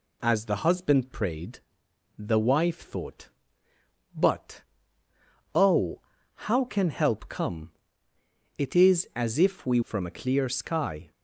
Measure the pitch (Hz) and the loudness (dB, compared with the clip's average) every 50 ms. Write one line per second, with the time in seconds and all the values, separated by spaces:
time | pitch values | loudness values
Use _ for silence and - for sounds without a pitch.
0 | _ _ _ _ - 117 117 107 110 107 104 98 - 160 180 180 - - 143 135 | _ _ _ _ 0 0 0 0 0 -4 -4 0 2 0 0 0 2 2 2 2
1 | 127 131 - - 107 90 80 78 82 113 - - _ _ _ _ _ _ _ _ | 2 -2 -4 -4 -2 -2 -2 -4 -8 -10 -10 -16 _ _ _ _ _ _ _ _
2 | _ _ _ - 104 104 113 110 107 117 131 151 170 175 - - - - - 95 | _ _ _ -14 -2 0 0 2 4 2 2 2 2 0 -2 -4 -14 -8 -8 -6
3 | 80 73 - - - _ _ _ _ _ _ _ _ _ _ _ _ _ _ _ | -6 -6 -12 -16 -20 _ _ _ _ _ _ _ _ _ _ _ _ _ _ _
4 | _ _ 175 160 165 160 101 85 _ - - - _ _ _ _ _ _ _ _ | _ _ _ 2 2 2 2 0 _ -20 -20 -20 _ _ _ _ _ _ _ _
5 | _ _ _ _ _ _ _ _ _ _ _ 165 196 196 180 135 95 82 - - | _ _ _ _ _ _ _ _ _ _ _ 4 4 4 4 2 0 -2 -6 -12
6 | _ _ _ _ _ _ _ - - - 220 269 254 247 - 202 190 165 127 - | _ _ _ _ _ _ _ -14 -4 0 0 0 0 0 0 0 0 0 0 0
7 | 160 135 110 - - - - - 175 123 87 80 80 80 _ _ _ _ _ _ | 0 0 0 -2 -6 -14 -6 -4 -4 -4 -4 -6 -10 -14 _ _ _ _ _ _
8 | _ _ _ _ _ _ _ _ _ _ _ - 143 - - 175 185 190 185 170 | _ _ _ _ _ _ _ _ _ _ _ -6 -6 0 4 4 6 6 4 2
9 | - - _ 117 123 117 110 135 180 190 - - - 131 123 120 117 - - 101 | -2 -8 _ -4 -4 -2 2 2 0 0 0 -4 -4 0 0 0 0 0 -4 -4
10 | 92 87 - - - 127 131 139 135 123 - - - - 165 160 143 95 80 78 | -4 -4 -8 -6 -4 -2 0 0 -2 -2 -6 -8 -6 -4 -4 -4 -4 -4 -6 -10
11 | 82 - _ _ | -12 -16 _ _